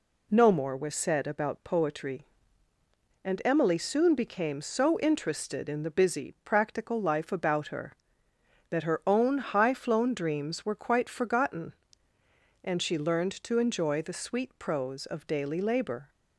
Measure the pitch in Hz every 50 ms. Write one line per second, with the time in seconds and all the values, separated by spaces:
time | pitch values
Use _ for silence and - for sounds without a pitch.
0 | _ _ _ _ _ _ 214 226 240 220 190 151 131 135 131 135 147 151 - -
1 | - 185 160 143 131 147 151 - 151 143 - _ _ - 185 170 160 147 151 -
2 | - 139 131 131 - _ _ _ _ _ _ _ _ _ _ _ _ _ _ _
3 | _ _ _ _ _ 190 190 185 - 233 277 311 277 185 170 170 - - - 285
4 | 330 359 311 247 233 - - - 170 151 143 139 151 - - - 262 311 330 -
5 | - 311 311 - - 165 151 - - - - 135 - 139 147 151 151 165 - -
6 | 185 175 - 151 127 - - _ _ - 220 208 214 - _ 233 214 - 233 226
7 | 202 165 151 156 160 - 202 175 - 160 151 151 147 - 147 127 - 131 - _
8 | _ _ _ _ _ _ _ _ _ _ _ _ _ _ 175 165 156 170 160 -
9 | _ 190 202 220 240 254 285 277 226 - - 202 214 247 262 - - 247 220 220
10 | 240 254 240 - 170 160 151 147 143 151 170 - - 214 208 - - - - 254
11 | - - - - 247 202 240 240 277 - - 165 165 - - _ _ _ _ _
12 | _ _ _ _ _ _ _ _ _ _ _ _ - 190 180 175 - - 180 147
13 | 147 170 165 165 175 196 - - - - 233 233 240 240 - - 170 151 147 151
14 | 160 - 175 - - - - 247 262 - _ _ - - 160 139 131 131 135 139
15 | - - - 156 - - 160 143 143 143 156 175 196 220 233 262 247 - 117 127
16 | 143 _ _ _ _ _ _